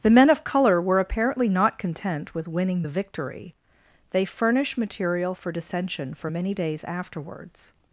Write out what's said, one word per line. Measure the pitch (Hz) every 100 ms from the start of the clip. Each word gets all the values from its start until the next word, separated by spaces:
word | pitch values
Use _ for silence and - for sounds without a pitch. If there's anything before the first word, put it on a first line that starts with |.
The | 214
men | 233 277
of | 285
color | - 269 262 175
were | 185 190
apparently | 185 220 233 254 240
not | 185 208 -
content | 180 160 196 151 175
with | 165 165
winning | 165 185 180
the | 156
victory; | 156 196 - 131 - 175 _ _ _ _ _ _
they | 185
furnish | 190 - 226 247 285 -
material | 214 - 180 175 180
for | 185 180
dissension | 165 - 180 185 - 135
for | 156 160
many | 165 185
days | 196 160 156
afterwards. | - 175 180 165 151 208 175 - - _ _